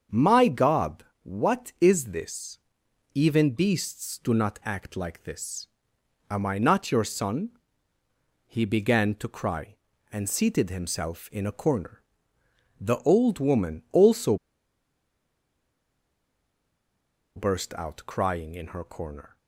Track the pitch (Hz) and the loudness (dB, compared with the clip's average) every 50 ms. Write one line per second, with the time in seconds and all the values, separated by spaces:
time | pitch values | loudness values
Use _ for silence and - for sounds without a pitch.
0 | _ _ 101 113 143 190 226 254 254 220 127 - 127 143 160 135 90 78 78 - | _ _ 0 2 4 6 6 6 6 4 4 2 2 2 4 2 -2 -4 -6 -12
1 | - _ _ _ _ - 92 101 135 190 254 240 - - _ _ 170 180 202 170 | -20 _ _ _ _ -10 -6 -2 0 0 0 -2 -6 -20 _ _ 4 4 4 4
2 | 131 107 87 82 80 - - - - - - _ _ _ _ _ _ _ _ _ | -2 -6 -8 -8 -8 -8 -12 -14 -14 -14 -18 _ _ _ _ _ _ _ _ _
3 | _ _ _ 139 151 160 143 156 151 147 120 117 180 208 185 127 - - - - | _ _ _ 2 2 4 6 4 4 4 2 2 2 2 2 0 -2 -8 -10 -12
4 | - - - - _ 127 117 110 110 104 - - _ 110 101 92 - - - 95 | -12 -12 -12 -6 _ 0 2 2 2 0 -2 -6 _ -8 -8 -8 -10 -10 -8 -8
5 | 90 85 - - _ - - - - - - - - _ _ _ _ _ _ _ | -8 -8 -10 -12 _ -12 -12 -10 -10 -12 -12 -14 -14 _ _ _ _ _ _ _
6 | _ _ _ _ _ _ 101 101 98 98 98 101 113 151 185 190 - - 143 117 | _ _ _ _ _ _ -6 -4 -4 -2 -2 2 4 4 4 2 0 0 0 0
7 | 104 - - - 110 98 107 147 208 233 _ _ _ _ _ _ _ _ _ _ | 0 0 -4 -4 -4 -2 -2 -4 -6 -8 _ _ _ _ _ _ _ _ _ _
8 | _ _ _ _ _ _ _ _ _ _ - 113 113 101 110 110 101 120 117 113 | _ _ _ _ _ _ _ _ _ _ -4 -4 -2 0 0 0 2 2 2 4
9 | 104 104 104 _ - 113 - - - 104 87 78 - - - _ _ _ _ _ | 4 2 -2 _ -8 -12 -10 -6 -4 -4 -4 -4 -8 -12 -20 _ _ _ _ _
10 | _ _ - 104 101 - - - 220 226 220 156 110 90 95 92 87 82 - - | _ _ -8 -8 -6 -4 -2 0 0 0 2 0 -2 -2 -4 -8 -6 -6 -6 -6
11 | 82 82 85 - - - - 104 98 104 - - - 160 139 101 82 - - _ | -6 -6 -8 -10 -16 -12 -8 -6 -6 -6 -8 -2 -2 0 0 0 -4 -10 -16 _
12 | _ _ _ _ _ _ _ _ _ _ _ _ _ _ _ _ 101 104 120 - | _ _ _ _ _ _ _ _ _ _ _ _ _ _ _ _ -2 -2 -2 0
13 | - 143 175 226 254 247 190 - 135 143 143 113 92 80 80 80 _ _ - 165 | 4 4 4 4 4 2 0 0 0 2 2 2 0 -2 -6 -12 _ _ 4 6
14 | 196 226 226 - - 139 107 92 _ _ _ _ _ _ _ _ _ _ _ _ | 6 6 6 2 0 0 0 -2 _ _ _ _ _ _ _ _ _ _ _ _
15 | _ _ _ _ _ _ _ _ _ _ _ _ _ _ _ _ _ _ _ _ | _ _ _ _ _ _ _ _ _ _ _ _ _ _ _ _ _ _ _ _
16 | _ _ _ _ _ _ _ _ _ _ _ _ _ _ _ _ _ _ _ _ | _ _ _ _ _ _ _ _ _ _ _ _ _ _ _ _ _ _ _ _
17 | _ _ _ _ _ _ _ 98 104 101 95 87 - - - - 85 78 - - | _ _ _ _ _ _ _ -6 -2 -2 -2 -2 -6 -10 -10 -10 -10 -10 -12 -14
18 | - - - - 98 95 90 85 80 78 82 87 85 - - 90 85 _ - - | -18 -10 -4 -2 -2 -2 -2 -4 -8 -10 -12 -12 -12 -12 -12 -12 -14 _ -12 -12
19 | 87 76 73 71 - - _ _ _ | -12 -10 -12 -14 -18 -20 _ _ _